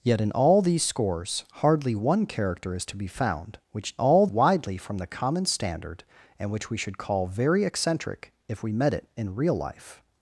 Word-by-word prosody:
Yet 120 -3 +3
in 105 -1 0
all 175 - +6
these 175 -4 +2
scores 95 -5 -1
hardly 145 -5 +2
one 160 - +2
character 95 - -4
is 90 - -5
to - - -10
be 100 -1 -7
found 95 - -4
which - - -8
all 175 +10 +6
widely 160 - +3
from 100 +1 -8
the 90 - -7
common 165 - -2
standard, - - -3 0.4
and 105 0 -5
which 110 -1 -6
we 115 - -5
should 95 -1 -6
call 95 -2 -2
very 150 - +2
eccentric 165 -2 -2 0.2
if 110 -2 -9
we 110 - -4
met 135 +7 +1
it - - -6
in 100 -5 -6
real - - +1
life. - - -9
115 Hz, 195 wpm, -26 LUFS, 100-160 Hz, 0.4 s, all